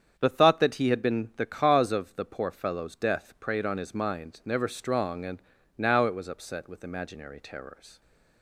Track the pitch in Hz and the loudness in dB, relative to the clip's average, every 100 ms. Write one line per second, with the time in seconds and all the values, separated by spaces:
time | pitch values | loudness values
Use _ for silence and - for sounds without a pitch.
0 | _ _ 131 - 160 160 147 - 131 120 | _ _ -2 8 6 8 2 2 0 2
1 | 120 113 113 - 113 - 151 143 117 107 | 2 0 -4 -6 -6 2 4 6 4 0
2 | 90 - 98 - 98 - 101 87 82 - | -4 -10 -8 -4 -6 -2 -4 -4 -8 -4
3 | 110 90 - - - 107 104 95 87 104 | -2 -2 -4 -10 -4 -2 -2 -4 -4 -4
4 | 107 85 80 - 107 123 123 - - 127 | -2 -4 -10 -14 -4 -2 -2 -4 -2 0
5 | 95 87 92 92 _ _ _ - 113 120 | 0 -4 -8 -10 _ _ _ -2 2 4
6 | 120 92 87 - - 87 - 90 87 90 | 4 -2 -8 -12 -8 -10 -10 -14 -8 -8
7 | 87 80 73 71 - 71 65 - - - | -8 -10 -14 -16 -14 -12 -14 -18 -20 -20
8 | _ _ _ _ | _ _ _ _